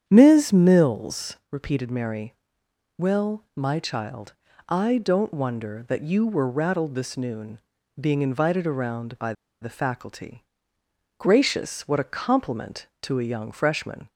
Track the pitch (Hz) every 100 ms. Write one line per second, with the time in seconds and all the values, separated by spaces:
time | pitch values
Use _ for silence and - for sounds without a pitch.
0 | _ 202 285 311 285 190 175 180 147 104
1 | - - - - _ 143 - 139 120 123
2 | 113 107 107 _ _ _ _ _ _ -
3 | 185 202 208 214 _ - 135 156 - 120
4 | 107 120 104 _ _ - - 175 220 247
5 | 202 185 214 151 127 117 107 107 120 127
6 | 151 196 226 190 131 127 165 180 156 127
7 | 123 - 123 110 110 113 _ _ _ -
8 | 151 143 139 127 160 180 170 131 120 117
9 | 117 120 113 104 _ _ 117 - 139 123
10 | 104 - - - _ _ _ _ _ _
11 | _ _ 175 233 - - - - - 143
12 | 135 - - 262 - 113 123 - - _
13 | - 131 117 117 110 - 151 156 - -
14 | -